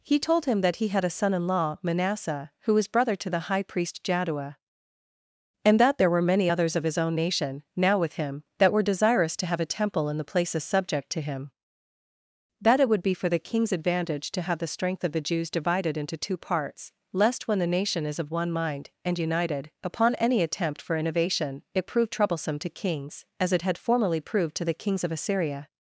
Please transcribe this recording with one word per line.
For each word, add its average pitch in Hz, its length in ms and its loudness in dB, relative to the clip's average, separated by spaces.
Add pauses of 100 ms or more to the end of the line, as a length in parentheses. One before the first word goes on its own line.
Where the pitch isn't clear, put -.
He 285 180 2
told 330 260 2
him 214 160 2
that 180 160 2
he 220 100 0
had 190 180 0
a 175 40 2
son 196 240 0
in 175 140 0
law, 165 360 0
Manasseh, 170 680 -2 (100)
who 220 120 2
was 214 140 4
brother 233 300 2
to - 120 -8
the 170 220 -4
high 196 120 0
priest - 400 -4
Jaddua; 156 520 -2 (1080)
and 214 160 8
that 262 200 6
there 185 100 6
were 175 140 4
many 180 260 4
others 170 300 2
of 156 80 -2
his 156 120 0
own 165 180 0
nation, 156 480 -2 (120)
now 190 240 2
with 165 140 0
him, 147 300 -6 (160)
that 190 120 6
were 214 120 2
desirous 196 540 2
to 175 100 -6
have 165 120 -2
a 165 60 0
temple 175 440 -2
in 151 80 -2
the 156 140 -6
places 175 320 0
subject 180 480 -2
to 160 100 -4
him; 139 300 -8 (1120)
that 233 180 4
it 277 80 6
would 214 160 2
be 190 100 2
for - 140 -2
the 170 120 2
king's 226 340 0
advantage 170 580 -2
to 180 120 -4
have 165 160 -2
the 165 140 -4
strength 185 300 -4
of 160 80 -2
the 156 160 -4
Jews 165 240 -2
divided 165 460 -2
into 151 200 -6
two 180 200 -4
parts, - 560 -6 (180)
lest 220 380 0
when 208 100 2
the 175 160 0
nation 180 300 -2
is 151 140 -4
of 151 120 -6
one 170 220 -2
mind, 160 380 -4 (120)
and 175 160 -2
united, 160 500 -2 (140)
upon 233 320 0
any 240 260 2
attempt 160 400 -2
for - 140 -2
innovation, 160 680 -2 (120)
it 185 120 0
prove 233 220 0
troublesome 170 500 0
to 170 100 -6
kings, 156 560 -6 (160)
as 180 100 2
it 170 120 2
had 180 140 -2
formerly 202 440 2
proved 170 340 -2
to 165 100 -4
the 165 80 0
kings 196 300 -2
of 160 80 -2
Assyria. 156 580 -2 (200)